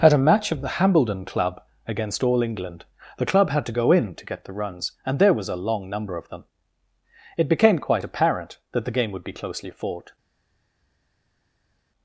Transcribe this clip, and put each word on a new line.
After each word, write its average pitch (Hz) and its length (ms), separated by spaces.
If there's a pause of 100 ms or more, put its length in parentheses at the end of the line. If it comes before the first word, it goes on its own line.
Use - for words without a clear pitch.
"At 143 100
a 147 40
match 156 340
of 147 100
the - 180
Hambledon 127 460
Club 92 360 (260)
against 107 360
All 123 180
England, 107 440 (340)
the 127 60
club 185 260
had 143 160
to 123 40
go 120 220
in 117 240
to - 80
get - 220
the 95 80
runs, 98 380 (120)
and 135 160
there 196 140
was 104 160
a 92 60
long 95 340
number 101 260
of 82 140
them. 87 160 (920)
It 147 140
became 175 300
quite 101 260
apparent 95 560 (140)
that 117 120
the 123 60
game 113 180
would 95 140
be 95 100
closely 95 380
fought. 92 400 (1900)